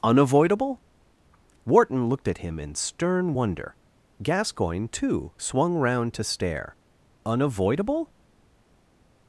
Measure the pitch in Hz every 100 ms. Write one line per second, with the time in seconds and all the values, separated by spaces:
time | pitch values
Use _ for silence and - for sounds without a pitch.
0 | 113 123 139 143 170 208 269 254 _ _
1 | _ _ _ _ _ _ - 190 240 131
2 | 120 139 - 87 87 80 73 76 - -
3 | 170 185 180 135 113 80 - - _ _
4 | _ _ 104 185 214 - 90 85 113 -
5 | 277 113 67 - - 131 170 175 123 123
6 | 117 - 107 - 92 73 - - _ _
7 | _ _ 110 117 143 101 95 147 208 311
8 | 311 _ _ _ _ _ _ _ _ _
9 | _ _